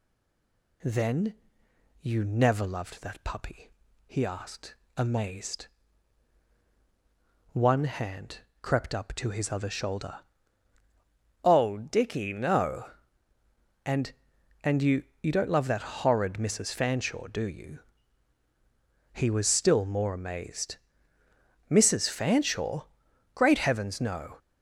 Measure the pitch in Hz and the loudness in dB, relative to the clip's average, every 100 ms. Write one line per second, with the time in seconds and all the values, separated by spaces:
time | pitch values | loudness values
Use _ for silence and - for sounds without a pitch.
0 | _ _ _ _ _ _ _ _ 127 117 | _ _ _ _ _ _ _ _ -2 0
1 | 113 135 214 - _ _ _ _ _ _ | 0 0 -2 -6 _ _ _ _ _ _
2 | 123 113 101 110 123 104 98 92 90 - | -2 0 0 4 4 4 -2 -4 -8 -12
3 | - - - - - - - _ _ _ | -12 -10 -10 -8 -12 -16 -20 _ _ _
4 | _ - 110 90 - - - - _ - | _ -2 -2 -4 -12 -16 -18 -20 _ -4
5 | 120 117 101 98 - - - _ _ _ | 0 0 -2 -6 -10 -12 -14 _ _ _
6 | _ _ _ _ _ _ _ _ _ _ | _ _ _ _ _ _ _ _ _ _
7 | _ _ _ _ _ 123 120 131 147 - | _ _ _ _ _ 2 4 4 0 -4
8 | 107 95 101 - _ _ - 127 - 107 | -8 -8 -14 -16 _ _ 0 0 0 -8
9 | - - 120 104 107 101 101 - 101 98 | -8 -6 -4 -4 -4 -4 -4 -4 -4 -4
10 | - - _ _ _ _ _ _ _ _ | -8 -12 _ _ _ _ _ _ _ _
11 | _ _ _ _ 180 160 113 104 127 208 | _ _ _ _ 6 6 6 -2 0 0
12 | 240 - 101 101 131 175 82 67 - - | 0 -2 -4 -4 0 2 2 -4 -12 -20
13 | _ _ _ _ _ _ _ _ - 139 | _ _ _ _ _ _ _ _ -2 -2
14 | 127 - _ _ _ _ 147 143 139 135 | -2 -10 _ _ _ _ 0 2 4 2
15 | - _ 156 190 165 165 131 107 - - | -2 _ -2 0 2 0 2 -2 -4 0
16 | 135 117 98 104 110 - - - 127 127 | 2 4 2 -2 -4 -4 -8 -2 -2 0
17 | - - - 110 110 - 58 151 _ _ | -4 -8 -8 -4 -4 -6 -14 -16 _ _
18 | _ _ _ _ _ _ _ _ _ _ | _ _ _ _ _ _ _ _ _ _
19 | _ - 120 107 104 - 190 131 98 101 | _ -2 0 2 2 2 4 4 2 -2
20 | 104 92 92 87 - - - - _ _ | -2 -4 -6 -8 -8 -10 -10 -12 _ _
21 | _ _ _ _ _ _ _ 170 214 - | _ _ _ _ _ _ _ 4 6 2
22 | - - 131 262 - - 71 147 - _ | -2 -2 2 2 2 -2 -4 -6 -10 _
23 | _ _ _ - - 202 - 110 101 - | _ _ _ 2 4 4 2 0 -2 -2
24 | 117 87 73 - _ _ | -4 -4 -10 -16 _ _